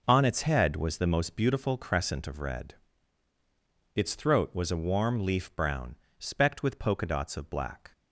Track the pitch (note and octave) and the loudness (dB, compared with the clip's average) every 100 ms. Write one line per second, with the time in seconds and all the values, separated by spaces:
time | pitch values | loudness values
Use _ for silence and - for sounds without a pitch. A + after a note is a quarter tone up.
0 | - C3 C3 - D#3 D3 E2 D#2+ D#2+ - | 6 6 6 2 2 4 4 2 -4 0
1 | F2 E2 E2 - A2+ C3 - C3 - F2+ | 2 2 0 0 0 0 -4 -6 -2 -2
2 | - C#2+ C#2 C#2+ C#2 B1 - - _ _ | 0 -6 -8 -6 -6 -6 -10 -20 _ _
3 | _ _ _ _ _ _ _ _ _ - | _ _ _ _ _ _ _ _ _ -2
4 | G2 - D3+ C3+ E2+ F2+ E2+ E2+ E2+ F#2+ | -2 -2 4 4 4 -2 -2 -2 0 0
5 | A2+ A#2+ F#2+ F#2+ - - D2+ C#2 B1 - | 0 0 0 0 -2 -2 -2 -2 -8 -14
6 | _ _ - - C#3+ - C#3 - A2+ G2 | _ _ -14 0 0 2 -4 -2 -2 -2
7 | F2+ C#2+ C#2 - D2 D2 B1+ - - _ | 0 -2 -2 -8 -6 -6 -6 -8 -20 _
8 | _ | _